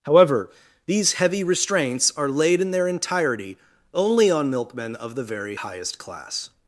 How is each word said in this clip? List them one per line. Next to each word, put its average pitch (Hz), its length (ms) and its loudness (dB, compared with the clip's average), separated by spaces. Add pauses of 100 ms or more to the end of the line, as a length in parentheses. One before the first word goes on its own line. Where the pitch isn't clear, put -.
However, 143 460 6 (380)
these 196 260 0
heavy 185 300 0
restraints 170 720 0
are 143 120 -2
laid 160 320 2
in 190 100 -2
their 180 160 0
entirety 143 680 -4 (360)
only 208 380 4
on 151 180 2
milkmen 120 460 -6
of 117 200 -10
the 131 80 -6
very 104 320 -6
highest 92 460 -10
class. - 520 -12 (180)